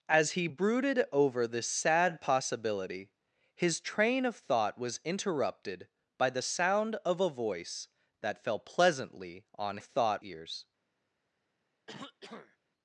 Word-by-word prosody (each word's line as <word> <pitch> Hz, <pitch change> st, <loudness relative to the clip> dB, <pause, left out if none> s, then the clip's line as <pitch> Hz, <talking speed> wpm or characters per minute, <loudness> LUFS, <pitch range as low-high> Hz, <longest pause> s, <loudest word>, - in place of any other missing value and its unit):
As 155 Hz, -1 st, +5 dB
he 180 Hz, -2 st, 0 dB
brooded 245 Hz, -, +2 dB
over 135 Hz, -4 st, +3 dB
this 115 Hz, 0 st, -3 dB
sad 165 Hz, 0 st, +3 dB
possibility, 105 Hz, -7 st, -2 dB, 0.4 s
his 170 Hz, -2 st, +1 dB
train 240 Hz, +8 st, +2 dB
of 240 Hz, -, -1 dB
thought 245 Hz, 0 st, 0 dB
was 120 Hz, -2 st, -5 dB
interrupted 185 Hz, 0 st, -3 dB, 0.3 s
by 130 Hz, 0 st, +3 dB
the 130 Hz, 0 st, -4 dB
sound 200 Hz, -, +1 dB
of 180 Hz, +1 st, +1 dB
a 190 Hz, -2 st, +3 dB
voice 115 Hz, -, -5 dB, 0.3 s
that -, -, -5 dB
fell -, -, -2 dB
pleasantly 110 Hz, -, 0 dB
on 100 Hz, -1 st, -5 dB
thought -, -, 0 dB
ears. 80 Hz, +1 st, -11 dB
155 Hz, 115 wpm, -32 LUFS, 115-185 Hz, 0.4 s, As